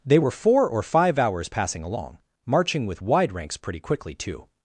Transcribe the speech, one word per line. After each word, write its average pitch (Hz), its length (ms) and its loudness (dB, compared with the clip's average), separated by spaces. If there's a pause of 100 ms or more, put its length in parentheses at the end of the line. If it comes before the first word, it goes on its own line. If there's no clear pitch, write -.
They 139 140 6
were 139 120 4
four 240 380 2
or 113 140 -2
five 160 360 2
hours 98 320 -2
passing 90 340 -4
along, 87 360 -8 (280)
marching 147 400 0
with 92 160 -8
wide 131 320 0
ranks 85 240 -10
pretty 82 240 -10
quickly, 87 340 -6
too. 67 340 -10 (160)